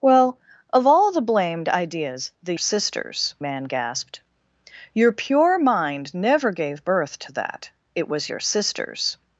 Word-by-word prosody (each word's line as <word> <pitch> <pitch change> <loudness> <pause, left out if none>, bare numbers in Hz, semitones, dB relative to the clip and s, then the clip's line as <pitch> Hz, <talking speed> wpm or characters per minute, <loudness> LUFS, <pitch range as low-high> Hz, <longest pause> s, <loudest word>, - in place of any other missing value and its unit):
"Well, 255 -1 +6 0.3
of 255 +1 +5
all 370 +9 +7
the 330 - 0
blamed 180 -8 0
ideas!" 155 -7 -3
the 175 -1 -4
sister's 210 +5 -1
man 140 -2 -6
gasped. 125 -3 -5 0.7
"YOUR 235 +1 +6
pure 300 - +3
mind 150 - 0
never 235 +5 +2
gave 150 -4 -6
birth 180 -6 -1
to - - -13
that - - -7 0.2
it - - -2
was 150 -1 -3
your - - -7
sister's." 210 -1 -1
185 Hz, 140 wpm, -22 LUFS, -, 0.7 s, all